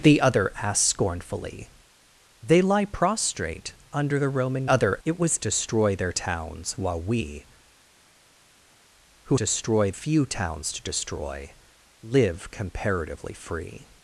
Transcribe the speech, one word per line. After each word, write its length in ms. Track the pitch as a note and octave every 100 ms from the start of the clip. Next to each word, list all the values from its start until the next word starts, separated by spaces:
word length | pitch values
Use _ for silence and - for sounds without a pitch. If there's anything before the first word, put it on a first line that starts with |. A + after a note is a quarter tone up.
the 180 | D#3 D3
other 300 | C3+ A#2+ F#2+
asked 300 | - G2+ G2+
scornfully; 840 | - - G#2 F2 - G2 F#2 - - - _ _ _ _ _ _
"they 200 | A2+ E3+
lie 240 | F#3+ G3+
prostrate 880 | G3+ - F3 A3 - - E2 E2+ - - -
under 260 | C#3+ D3 C#3+
the 100 | C#3
Roman 360 | C3+ C3 C3 C3
other. 300 | C3 G#2+ -
It 140 | D#3 E3+
was 200 | E3+ -
destroy 560 | C#3 - - A2+ G#2+ G2
their 160 | F2+
towns 680 | - - E2+ D#2+ D#2+ D#2+ -
while 220 | F#2 E2+
we, 460 | F2 A#2 D2+ D2 - - _ _ _ _ _ _ _ _ _ _ _ _ _ _ _ _
who 140 | - C#3
destroy 560 | G#2+ - - A2 G2
few 340 | F#2+ D3+ D#3
towns 460 | C3+ - F2 D2 D2+
to 100 | -
destroy, 720 | - D#2+ - E2 C#2+ C#2 C#2+ - - _ _ _
live 480 | A2+ C3+ G#2 E2+ -
comparatively 840 | - F#2+ - G#2+ F#2 D2+ - -
free. 540 | - - E2 F2 - - -